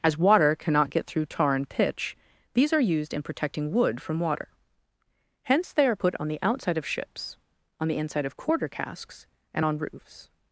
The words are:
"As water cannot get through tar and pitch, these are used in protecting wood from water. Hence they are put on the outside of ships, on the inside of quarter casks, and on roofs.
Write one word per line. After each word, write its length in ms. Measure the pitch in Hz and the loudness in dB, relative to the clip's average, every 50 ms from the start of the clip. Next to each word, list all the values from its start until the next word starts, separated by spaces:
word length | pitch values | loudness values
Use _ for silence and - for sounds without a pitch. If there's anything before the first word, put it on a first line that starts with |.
| - | 2
"As 140 | 160 151 | 0 2
water 380 | 151 170 196 214 196 156 147 151 | 2 4 4 6 6 6 4 2
cannot 340 | - - 160 147 147 147 143 | 0 0 0 2 2 2 2
get 160 | - 165 - | 0 -4 -4
through 220 | - - 160 151 | -2 -4 -4 -4
tar 280 | - - - 156 143 135 | -4 0 0 2 2 2
and 120 | 135 139 | 0 -2
pitch, 500 | _ - - 202 143 - - - - - _ _ _ _ _ _ _ _ | _ 0 0 0 0 0 -6 -8 -10 -10 _ _ _ _ _ _ _ _
these 200 | 233 277 302 320 | 2 2 4 2
are 80 | 311 | 2
used 320 | 262 190 160 151 151 - - | 2 2 2 0 -2 -4 -6
in 100 | 147 147 | -6 -6
protecting 480 | - 156 - - 147 - 156 147 151 | -6 -4 -4 -4 -4 -2 -4 -4 0
wood 300 | 165 240 202 127 113 143 | 2 2 2 2 0 -2
from 180 | - - 156 165 | -4 -4 -2 -2
water. 300 | 170 165 151 - - _ _ _ _ _ _ _ _ _ _ _ _ _ _ _ _ _ _ _ _ | 0 -2 -2 -4 -6 _ _ _ _ _ _ _ _ _ _ _ _ _ _ _ _ _ _ _ _
Hence 300 | - 262 320 370 - - | 2 2 2 2 0 2
they 140 | - 277 | 2 4
are 80 | 254 214 | 4 2
put 220 | - - 180 180 - | 2 0 0 0 0
on 80 | 156 | -4
the 120 | 151 151 - | -4 -4 0
outside 360 | - 196 233 - - 185 165 | 0 -2 -2 0 -2 -2 -2
of 80 | 160 - | -2 -4
ships, 520 | - - - - _ _ - - - - _ _ _ _ _ _ _ _ _ | -4 -6 -6 -8 _ _ -14 -14 -14 -16 _ _ _ _ _ _ _ _ _
on 80 | 156 | -2
the 100 | 160 156 | -2 0
inside 280 | 151 156 151 - 151 139 | -2 -4 -2 -2 -2 -4
of 120 | 139 - | -4 -6
quarter 320 | - - - 320 285 160 147 | -6 -2 -2 0 0 -2 -4
casks, 580 | - - - - - - - - - - - _ _ _ _ _ - | -4 -8 -8 -8 -8 -14 -14 -18 -18 -20 -20 _ _ _ _ _ -4
and 120 | 156 160 | -2 0
on 140 | 156 151 | 0 0
roofs. 520 | 147 156 - - - _ _ - - - _ _ _ _ _ | -2 -4 -6 -8 -14 _ _ -20 -20 -20 _ _ _ _ _